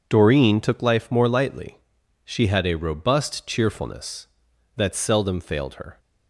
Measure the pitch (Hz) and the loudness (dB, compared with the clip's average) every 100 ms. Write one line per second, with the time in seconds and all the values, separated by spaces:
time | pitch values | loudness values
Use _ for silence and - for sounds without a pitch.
0 | _ 113 104 143 117 104 - 123 120 113 | _ 4 6 6 4 2 0 -2 0 0
1 | - 120 120 123 139 - - _ _ _ | 0 0 2 0 -2 -6 -16 _ _ _
2 | _ _ - - 107 98 90 82 80 76 | _ _ -12 -2 0 2 0 -2 -4 -2
3 | 117 143 - - - - 110 - 60 50 | 0 0 -2 -10 -8 -2 -2 -2 -10 -10
4 | - - - _ _ _ _ - 98 - | -14 -16 -20 _ _ _ _ -6 -4 -4
5 | - 107 98 90 - 76 67 - - - | 0 0 0 -4 -6 -6 -6 -12 -18 -18
6 | _ _ | _ _